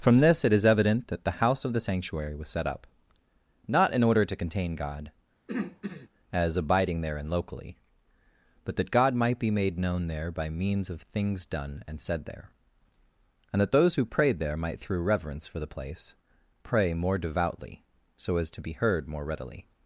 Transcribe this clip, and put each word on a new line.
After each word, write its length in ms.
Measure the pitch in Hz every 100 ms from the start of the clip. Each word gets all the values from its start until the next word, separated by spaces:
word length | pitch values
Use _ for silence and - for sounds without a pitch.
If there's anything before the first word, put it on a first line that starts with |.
From 160 | 123 123
this 260 | 151 165
it 80 | 123
is 140 | 104
evident 440 | 110 107 104 110 -
that 160 | 90
the 140 | - 95
house 240 | 117 135
of 100 | 127
the 80 | 117
sanctuary 540 | - 92 90 80 76
was 140 | 73 78
set 180 | 82 76
up, 200 | 69 - _ _ _ _ _ _ _ -
not 240 | 143 185
in 100 | 127
order 220 | 117 113
to 120 | 101 95
contain 380 | 85 104 87
God, 380 | 78 71 73 76 _ _ _ - 247 185 - 202 156 - _ _
as 240 | 90 85 85
abiding 420 | 76 92 90 82
therein 300 | 80 73 76
locally, 480 | 87 - - - - _ _ _ _ _ _ _ _
but 140 | - 110
that 140 | 92
God 240 | 120 131
might 240 | 123 120 123
be 120 | 110
made 280 | 104 98 87
known 280 | 90 90 85
there 240 | 78 82
by 200 | 85 78
means 400 | 80 98 98 95
of 100 | 82
things 460 | - 107 101 95 -
done 360 | 78 71 71 -
and 100 | 78
said 280 | - 82 -
there; 240 | - - _ _ _ _ _ _ _ _ _ _
and 80 | 98
that 100 | 101
those 220 | 139 175
who 100 | 147
prayed 340 | 117 - 147 87
there 200 | 76 78
might, 200 | 82 60
through 220 | - 90
reverence 460 | 87 104 78 73 -
for 140 | 82
the 120 | 76
place, 420 | - 67 85 - - _ _ _ _
pray 300 | - 117 92
more 240 | 82 90 98
devoutly, 680 | 82 80 85 - - - _ _ _ -
so 180 | - 87
as 140 | 82
to 100 | -
be 120 | 80
heard 360 | 78 117 87 71
more 160 | 76
readily. 440 | 73 78 64 - - _